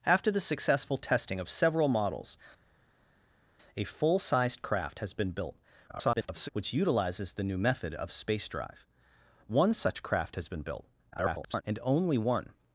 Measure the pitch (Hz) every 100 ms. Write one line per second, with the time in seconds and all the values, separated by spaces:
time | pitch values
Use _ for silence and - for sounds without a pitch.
0 | - 185 220 202 - 147 - 139 - 135
1 | - 123 - 92 90 - 165 160 147 113
2 | 101 - - - - - _ _ _ _
3 | _ _ _ _ _ _ - - 104 -
4 | 156 185 - 131 123 - - 98 76 -
5 | 101 - 98 90 82 - _ - _ -
6 | - 117 - - - 104 - 135 185 117
7 | 92 90 98 - 98 95 113 127 85 -
8 | 87 - - 107 - 73 53 - _ _
9 | _ _ _ _ - 113 190 226 - -
10 | - 95 82 - 87 82 76 71 - _
11 | _ - - 82 - 113 - 107 131 147
12 | 180 131 110 117 - - _